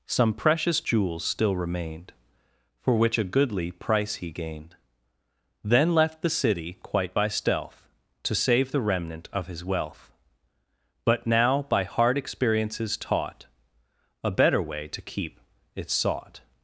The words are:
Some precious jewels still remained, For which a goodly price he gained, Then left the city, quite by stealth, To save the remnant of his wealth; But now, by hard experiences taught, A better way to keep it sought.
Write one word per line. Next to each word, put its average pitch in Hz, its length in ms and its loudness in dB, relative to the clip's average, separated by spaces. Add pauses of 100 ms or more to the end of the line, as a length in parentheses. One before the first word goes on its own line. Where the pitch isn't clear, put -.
Some 113 280 2
precious 160 480 0
jewels 92 420 0
still 104 320 0
remained, 87 580 -4 (680)
For 120 160 2
which 113 200 2
a 113 60 0
goodly 98 480 0
price 104 440 -2
he 85 160 -8
gained, 80 440 -8 (880)
Then 131 320 4
left 160 260 2
the 170 80 0
city, 90 520 0
quite 92 340 -2
by 104 140 2
stealth, - 600 -4 (360)
To 117 100 -4
save 123 380 2
the 139 100 0
remnant 87 500 -4
of 90 160 -4
his 87 160 -10
wealth; 87 480 -4 (920)
But 117 220 2
now, 123 360 4
by 101 200 0
hard 123 340 2
experiences 110 800 -2
taught, - 480 -4 (760)
A 107 80 0
better 131 300 2
way 76 260 -6
to - 140 -12
keep - 380 -8 (360)
it 87 140 -8
sought. - 520 -4 (220)